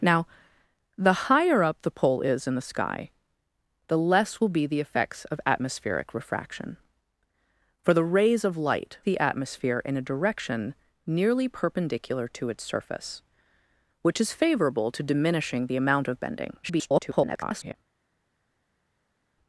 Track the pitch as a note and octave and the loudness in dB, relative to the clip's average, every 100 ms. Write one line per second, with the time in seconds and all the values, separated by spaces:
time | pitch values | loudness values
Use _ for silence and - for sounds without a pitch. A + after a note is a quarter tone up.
0 | F3+ E3 E3+ - _ _ _ _ _ - | 4 2 0 -14 _ _ _ _ _ 2
1 | F#3+ F#3 - C#4 F4 C4 D#3+ - E3 - | 2 2 4 4 6 4 4 0 -6 2
2 | C#3+ C3 C3+ C3 C3+ B2+ - - F#2 G1+ | 2 4 0 0 0 -4 -4 -4 -4 -4
3 | - _ _ _ _ _ _ _ - D#3+ | -10 _ _ _ _ _ _ _ -2 0
4 | E3+ F#3 G#3+ - A3 E3+ D3 D3 D3 A#2+ | 4 4 2 0 0 2 0 -2 -2 -2
5 | - - - D3+ - - B2+ - A2 D#2 | -2 -6 -8 -4 -2 -2 -2 -6 -4 -4
6 | - A2+ - G2+ - - - - _ _ | -4 -10 -6 -6 -6 -12 -12 -12 _ _
7 | _ _ _ _ _ _ _ _ - E3 | _ _ _ _ _ _ _ _ 4 4
8 | E3 F#3+ A3 A#3 G3+ E3 C#3+ G#2 - - | 4 4 4 4 0 0 0 0 -2 -6
9 | - F#3 D3 - C3+ - B2+ B2 - C3+ | -2 0 0 0 -6 -4 -2 -2 -2 -4
10 | C3 C3+ G3 A3 - A2+ G#2+ - _ _ | -4 -2 -2 -2 -6 -4 -4 -8 _ _
11 | - E3 G3+ B3+ C4 - E3+ - E3 A#2+ | -4 0 2 0 -2 -2 -4 -2 -4 -4
12 | - C3 A#2 - B2 G#2+ - A2 - - | -4 -6 -6 -6 -6 -6 -6 -6 -6 -12
13 | - - _ _ _ _ _ _ _ _ | -10 -16 _ _ _ _ _ _ _ _
14 | E3+ - A3+ - E4 C#4+ D3 A#2+ A2 - | -2 0 -2 2 0 2 2 0 -2 -4
15 | C#3+ C#3+ D#3+ E3+ - B2 B2+ C3 C3+ C#3+ | -2 0 2 0 -2 -4 -2 -2 2 2
16 | C3 B2+ B1+ D#2 - - - E3 - F#3+ | 0 -4 -6 -6 -10 -10 -4 -4 2 0
17 | - - C#3+ C#3+ - - - - _ _ | 2 0 0 -2 -6 -8 -10 -16 _ _
18 | _ _ _ _ _ _ _ _ _ _ | _ _ _ _ _ _ _ _ _ _
19 | _ _ _ _ | _ _ _ _